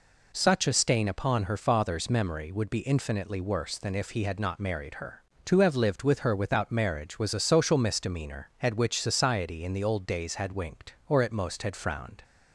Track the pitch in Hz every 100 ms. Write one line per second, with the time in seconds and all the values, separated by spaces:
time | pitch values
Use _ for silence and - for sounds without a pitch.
0 | _ _ _ - - 95 - 123 - 120
1 | 101 92 139 120 95 104 - 113 104 85
2 | - 120 95 78 78 98 107 117 - 139
3 | - 104 90 98 92 95 73 - 104 95
4 | 98 120 101 92 101 85 98 80 71 -
5 | - - _ _ - 185 190 135 110 -
6 | 135 139 127 98 101 107 101 117 104 76
7 | 78 - 107 104 - 165 - 147 110 -
8 | 98 87 73 69 - _ 123 107 117 -
9 | 117 - 131 110 85 82 87 95 104 110
10 | 92 87 85 - 95 95 80 - - -
11 | - 143 117 110 87 - 104 - - 71
12 | 62 104 - _ _